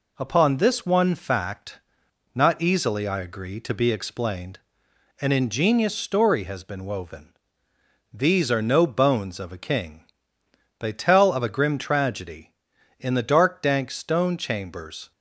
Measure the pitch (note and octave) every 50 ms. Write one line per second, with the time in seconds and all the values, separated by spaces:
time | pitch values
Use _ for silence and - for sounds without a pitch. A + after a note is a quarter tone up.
0 | _ _ _ - C3+ - - F3 D#3+ C#3+ C#3 C3 F3+ B3 B3 - - F3 F3+ F3+
1 | F#3 F#3 F3 - - - B2+ G#2 F2+ F#2 G#2 _ _ - - - _ _ _ _
2 | _ _ _ _ _ _ _ B2 C#3 E3 D#3+ - E3+ F3 F#3+ F3+ - A#2+ G#2 G#2
3 | G#2 G2+ G2 G2 F2+ F2 F2 F#2+ F#2+ F#2 G2 A2+ - - A2 G2+ A#2+ A#2+ A2 G2+
4 | - - _ - A#2+ A2+ G2 F2+ F2+ F#2 F#2+ - _ _ _ _ _ _ _ _
5 | _ _ _ _ C#3+ C#3 C#3 C3+ C3 A2+ G2+ A#2+ D#3+ G#3 A#3+ A#3 A3 G#3 - -
6 | - - - G3+ A3+ A3 E3+ A2+ F#2 D#2+ G2 F#2 F2 - G2+ F#2 F#2+ G2 G#2 G2
7 | F2+ E2 - D2+ D2+ _ _ _ _ _ _ _ _ _ _ _ _ _ _ _
8 | _ _ - G2+ B2+ D#3+ F#3+ F#3 D#3 A#2+ B2 A2 A2 A2+ C3 D#3 E3+ D3+ G#2 -
9 | C3 C#3+ C3+ A2 G2 G2 F2+ - F#2+ E2 F#2 F2 - - D3 A#2+ F2+ D#2 D2+ D#2+
10 | _ _ _ _ _ _ _ _ _ _ _ _ _ _ _ _ - A2+ G#2+ -
11 | - - F#3 F#3+ G3+ G3 C#3 C3 A#2+ A2 G#2 C3+ C#3+ D3+ D3 C3 - - D3 C#3+
12 | C#3 B2+ G2+ - F#2 E2+ D#2+ D#2 - _ _ _ _ _ _ _ _ _ _ _
13 | - B2+ B2+ B2+ A2 - C#3+ D#3+ F3+ F3+ F3+ _ - C#3+ C#3 C#3 C3 - - -
14 | - - D#3+ E3+ F3+ F3+ F3 D3 - - A#2 G2+ G2 F2 D#2+ F2 D#2+ D#2+ - -
15 | - _ _ _